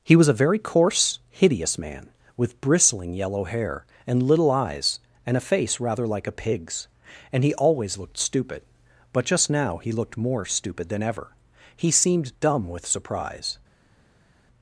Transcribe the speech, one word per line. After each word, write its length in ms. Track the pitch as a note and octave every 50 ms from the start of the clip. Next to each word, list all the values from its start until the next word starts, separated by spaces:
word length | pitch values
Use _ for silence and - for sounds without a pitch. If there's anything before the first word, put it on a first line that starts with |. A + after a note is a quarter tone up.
| _
He 120 | - D#3+
was 120 | E3 E3
a 60 | D3 B2
very 260 | G#2 C3 D#3 G3+ G#3+
coarse, 600 | - - - E3+ E3 F#3+ - - - - - - _ _
hideous 480 | _ - F#3+ F#3 C3+ F2 D#2+ - -
man, 320 | - E2 D2+ C#2+ - - - _ _ _ _ _
with 240 | - B2 A#2 - _
bristling 540 | - C3+ D#3 F3 - - B2 G2 F2+ F2 F2
yellow 300 | F#2+ G2 F#2+ G2+ G2+ F#2+
hair, 420 | E2+ A2 A#2 A2+ F2 C#2 - - _ _ _ _
and 160 | - B2 B2 B2+
little 260 | C3 D#3 E3 E3+ C#3+
eyes, 500 | C3 C3+ B2+ E2+ D2 C#2+ C2+ - - - _ _ _ _ _
and 100 | A#2+ B2
a 40 | B2+
face 380 | - - G3 F#3+ C3 G#2+ - -
rather 280 | A#2+ A#2+ A2 A#2 A#2+
like 180 | A2 G#2 G2+ -
a 60 | G#2+
pig's, 560 | G2+ - - F#3 C#3 F2 E2 - - - - _ _ _ _ - - - - -
and 120 | - C3 B2+
he 100 | D3 D3+
always 460 | - C3+ D#3+ D#3+ C3 A2 F#2+ - G2
looked 180 | F2+ - -
stupid, 460 | - - - - C3+ B2 - D2 C2+ _ _ _ _ _ _ _ _ _ _ -
but 120 | B2+ B2
just 240 | - F#3 E3+ - -
now 280 | D3 D3 C#3+ G#2+ E2+
he 140 | F2 - A2+
looked 260 | A2 A2+ G#2+ - -
more 280 | A2+ A2 B2 C3 A2+ F#2
stupid 440 | - - - - G#2 E2+ - F2 F2
than 140 | G#2 G#2 G#2+
ever. 320 | A2+ A2+ - - - _ _ _ _ _ _ - - _
He 140 | - - E3
seemed 480 | D3+ - - F#3 F3+ F3 D3 B2 - _
dumb 280 | - D#3 D3 B2+ G2 F2
with 180 | F2 F2 -
surprise. 720 | - - G2 - - G#2+ F#2 D2 - - - - - - - _ _ _ _ _ _ _ _ _ _ _ _ _ _ _ _ _ _ _ _